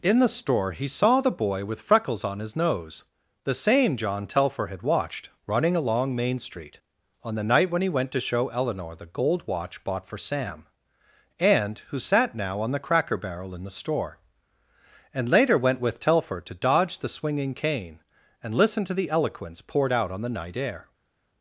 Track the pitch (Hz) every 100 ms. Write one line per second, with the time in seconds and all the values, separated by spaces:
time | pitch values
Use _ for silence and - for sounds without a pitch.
0 | 175 233 254 - - 117 95 87 135 -
1 | 220 262 262 180 104 95 101 110 - 220
2 | 220 110 104 101 110 156 170 101 80 -
3 | - _ _ _ - 127 - 262 247 123
4 | 107 101 101 143 139 - 95 92 120 165
5 | 82 - - _ - 110 160 180 131 113
6 | 135 120 123 127 - 87 78 - _ _
7 | _ _ 117 110 107 127 180 175 190 147
8 | 135 131 - 120 131 120 127 95 82 82
9 | 85 - 135 175 - 87 87 - - 95
10 | - 107 - 143 98 78 - _ _ _
11 | _ _ _ _ 190 156 104 107 - 135
12 | - 208 254 113 98 101 113 139 - 165
13 | - 101 95 87 95 90 95 - - 147
14 | 85 - _ _ _ _ _ _ _ -
15 | _ 139 120 175 262 165 127 127 120 -
16 | - 165 - 90 - 95 127 147 180 -
17 | 135 - 151 147 139 127 156 139 87 78
18 | _ _ _ _ 113 110 220 - 190 185
19 | 180 160 135 - 90 82 - 147 135 123
20 | 95 95 120 107 85 107 135 85 - _
21 | _ _ _ _